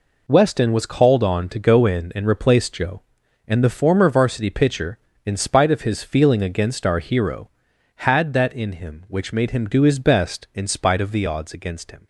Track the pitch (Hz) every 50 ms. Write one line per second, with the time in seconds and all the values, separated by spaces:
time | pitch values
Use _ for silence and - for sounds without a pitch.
0 | _ _ _ _ _ - 131 180 214 - - - 123 117 113 113 - - - -
1 | 123 123 135 127 110 95 90 87 90 90 - 110 104 117 113 120 120 107 90 87
2 | 85 87 - 101 101 107 110 - - 131 123 120 - - - - 87 87 95 -
3 | _ _ _ _ _ _ _ _ _ - 107 120 127 120 - - 143 151 180 202
4 | 196 160 120 135 131 120 - - 110 98 - - 143 123 - - 80 85 104 _
5 | _ _ _ _ _ 104 101 95 - - - 135 147 156 156 - - 117 101 -
6 | - _ - 135 151 147 123 107 98 92 90 - 104 113 - - - 98 87 85
7 | - - 127 127 107 85 65 55 - _ _ _ _ _ _ _ _ _ _ _
8 | - 131 131 147 165 156 127 127 127 127 - 131 113 104 90 82 90 82 76 82
9 | 90 _ 95 98 98 - - 110 120 117 - 123 113 104 - 135 143 147 139 135
10 | 127 156 135 98 87 - - - - _ _ 101 98 98 - - - 95 92 95
11 | 101 101 107 107 98 85 78 78 80 - - - - 90 85 85 - - - -
12 | 95